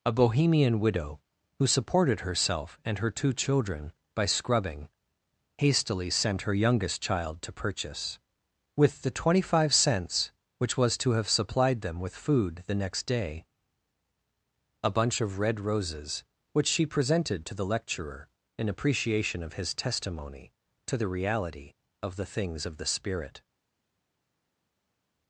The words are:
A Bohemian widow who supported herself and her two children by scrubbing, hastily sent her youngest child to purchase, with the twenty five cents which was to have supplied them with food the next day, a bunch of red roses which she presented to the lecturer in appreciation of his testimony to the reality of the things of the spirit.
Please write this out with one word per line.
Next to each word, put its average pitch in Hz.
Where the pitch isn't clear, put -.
A 120
Bohemian 127
widow 90
who 135
supported 143
herself 90
and 107
her 110
two 139
children 98
by 104
scrubbing, 92
hastily 104
sent 101
her 101
youngest 104
child 82
to -
purchase, -
with 147
the 131
twenty 175
five 160
cents -
which -
was 120
to 123
have 113
supplied 127
them 87
with 92
food 98
the 101
next 98
day, 85
a 110
bunch 113
of 98
red 110
roses 90
which 147
she 160
presented 143
to 101
the 98
lecturer 76
in 110
appreciation 107
of 80
his 92
testimony 73
to 131
the 110
reality 90
of 95
the 95
things 85
of 80
the 78
spirit. -